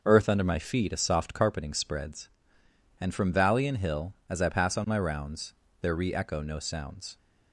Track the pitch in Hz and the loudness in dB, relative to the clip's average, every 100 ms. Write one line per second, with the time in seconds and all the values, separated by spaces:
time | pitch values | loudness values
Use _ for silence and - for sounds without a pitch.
0 | 104 107 107 101 90 80 - 131 95 - | 10 8 8 2 2 0 -2 -2 -2 -2
1 | - 87 - - 107 - 76 73 - 73 | 0 0 0 0 0 0 -6 -6 -6 -6
2 | 78 - - _ _ _ _ _ _ _ | -6 -12 -18 _ _ _ _ _ _ _
3 | 92 - 95 90 95 117 139 127 95 76 | -4 0 2 4 4 4 0 -2 -2 -2
4 | 87 - - 85 87 98 90 - 107 107 | -6 -12 -8 -2 0 2 0 0 -2 0
5 | 87 76 73 78 - _ _ _ 87 82 | 0 -4 -8 -10 -14 _ _ _ -4 0
6 | 92 - 95 78 76 76 - 78 71 98 | -2 -2 -4 -6 -6 -6 -6 -8 -10 -12
7 | - - _ _ _ | -16 -18 _ _ _